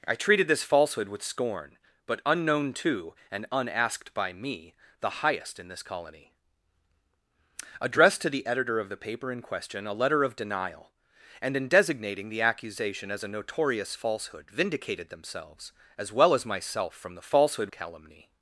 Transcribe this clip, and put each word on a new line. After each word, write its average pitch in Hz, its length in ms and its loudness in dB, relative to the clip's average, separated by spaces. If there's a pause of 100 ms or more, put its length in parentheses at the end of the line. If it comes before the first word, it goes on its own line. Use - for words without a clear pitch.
I 113 80 2
treated 196 320 4
this 147 160 4
falsehood 143 460 4
with 101 120 -8
scorn; 95 560 -6 (300)
but 113 180 -2
unknown 151 480 2
to, 98 400 -2 (160)
and 101 220 -6
unasked 117 640 -2
by 92 180 -2
me, 92 400 -8 (260)
the 104 220 -4
highest 147 380 -2
in 90 80 -14
this 90 160 -14
colony 78 500 -12 (1500)
addressed 156 420 6
to 165 80 0
the 139 180 -2
editor 120 320 0
of 98 100 -4
the 98 80 -8
paper 117 340 -8
in 123 120 -8
question 98 420 -8
a 104 80 -4
letter 143 300 4
of 123 120 -2
denial, 92 560 -6 (480)
and 135 160 -2
in 135 120 0
designating 110 600 2
the 110 120 -2
accusation 107 680 0
as 101 120 -4
a 101 100 -8
notorious 107 600 -2
falsehood, 107 560 -6
vindicated 110 600 -4
themselves, 82 640 -14 (280)
as 104 120 -8
well 147 220 8
as 120 140 0
myself 98 480 -4
from 90 180 -12
the 90 140 -18
falsehood 143 460 4
calumny. 80 640 -14 (120)